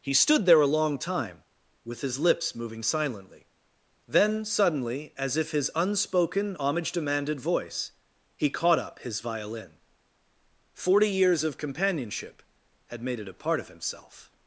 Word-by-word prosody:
He 140 Hz, 0 st, -1 dB
stood 220 Hz, -, +6 dB
there 165 Hz, -3 st, +9 dB
a 145 Hz, +1 st, +3 dB
long 155 Hz, -2 st, +1 dB
time, 125 Hz, -, -4 dB, 0.4 s
with 120 Hz, +1 st, -8 dB
his 130 Hz, -2 st, -2 dB
lips 165 Hz, +2 st, +2 dB
moving 115 Hz, -1 st, -7 dB
silently; 125 Hz, -8 st, -2 dB, 0.6 s
then 215 Hz, +1 st, +3 dB
suddenly, 150 Hz, -, 0 dB
as 135 Hz, +1 st, -2 dB
if 160 Hz, 0 st, -1 dB
his 145 Hz, -3 st, +1 dB
unspoken 195 Hz, +1 st, +1 dB
homage 155 Hz, +2 st, -1 dB
demanded 145 Hz, -3 st, -1 dB
voice, -, -, -2 dB, 0.5 s
he 150 Hz, -, +2 dB
caught 170 Hz, +4 st, +3 dB
up -, -, -8 dB
his 110 Hz, -3 st, -5 dB
violin. 110 Hz, -1 st, -7 dB, 1.0 s
Forty 205 Hz, +3 st, +3 dB
years 185 Hz, -5 st, +3 dB
of 155 Hz, -2 st, -3 dB
companionship 150 Hz, -, -3 dB, 0.4 s
had 120 Hz, -1 st, -10 dB
made 125 Hz, -1 st, -3 dB
it 105 Hz, -2 st, -8 dB
a 95 Hz, -, -12 dB
part -, -, -1 dB
of -, -, -8 dB
himself. -, -, -9 dB
150 Hz, 150 wpm, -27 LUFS, 125-175 Hz, 1.0 s, there